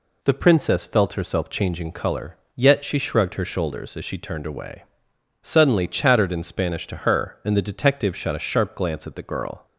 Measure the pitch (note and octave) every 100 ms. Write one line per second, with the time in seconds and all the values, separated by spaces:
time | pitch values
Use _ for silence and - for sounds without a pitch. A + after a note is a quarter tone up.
0 | _ _ - C3 F3+ E3 - F2+ - A2+
1 | G2+ - F2+ F2 D#2 - G2 E2+ E2 -
2 | F#2+ C#2 C2 - _ - C3 C#3 - C#3+
3 | - A#2 F#2 - F2+ - D#2+ A#1 A1 -
4 | - F#2+ - D#2+ D2+ C2+ G1+ G1+ _ _
5 | _ _ _ _ - D#3+ D3 G#2 F2+ -
6 | C#3 A#2+ F#2+ E2+ E2+ - F2+ E2+ - D#2
7 | - E2+ - - G#2 G#2 G2 - C#3+ -
8 | G#2 - - D2+ - B2 G2+ - F2+ D#2
9 | D#2 - - D2 G1+ G1+ _